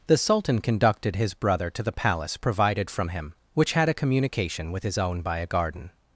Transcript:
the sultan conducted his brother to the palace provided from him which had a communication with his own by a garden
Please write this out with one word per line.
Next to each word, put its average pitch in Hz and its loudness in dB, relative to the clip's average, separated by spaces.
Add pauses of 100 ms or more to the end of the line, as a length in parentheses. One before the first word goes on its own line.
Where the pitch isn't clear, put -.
the 160 6
sultan 196 2
conducted 107 2
his 104 0
brother 90 0
to - -8
the 104 0
palace 85 -2
provided 104 0
from 87 -4
him 82 -6 (200)
which 156 0
had 160 2
a 156 2
communication 131 -2
with 92 -4
his 101 -2
own 90 0
by 85 -2
a 85 -4
garden 82 -2 (240)